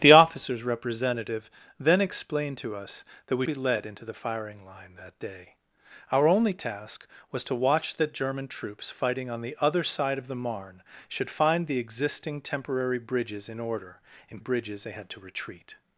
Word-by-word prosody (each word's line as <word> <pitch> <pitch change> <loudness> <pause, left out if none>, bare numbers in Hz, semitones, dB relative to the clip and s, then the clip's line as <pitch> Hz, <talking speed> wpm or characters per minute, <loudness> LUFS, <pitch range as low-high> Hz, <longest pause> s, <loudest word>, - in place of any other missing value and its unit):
The 150 - +13
officer's 155 -7 +9
representative 115 -2 -2 0.3
then 165 +7 +6
explained 150 -7 0
to 105 - -5
us 100 0 -8 0.2
that 130 - 0
we 130 - +1
be 150 +4 0
led 130 -6 0
into 105 +1 -12
the 115 - -9
firing 110 -3 -6
line 95 -1 -19
that - - -18
day; 90 -2 -12 0.6
our 140 +3 +6
only 205 +4 +5
task 105 - -7 0.2
was - - +3
to 130 -1 -2
watch 155 +4 +3
that 155 -2 0
German 135 0 -3
troops 105 -5 -5
fighting 125 -1 -2
on 115 - -5
the 115 +1 -7
other 155 +4 +3
side 135 -3 +3
of 135 -1 -9
the 135 - -6
Marne 100 -7 -7 0.2
should - - -3
find 165 +2 +3
the 140 -5 -1
existing 145 +6 -1
temporary 130 -3 -2
bridges 115 -4 -4
in 115 0 -10
order 110 -6 -6 0.3
in - - -14
bridges 110 -5 -4
they - - -7
had - - -12
to - - -9
retreat. - - -9
125 Hz, 180 wpm, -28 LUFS, 110-145 Hz, 0.6 s, The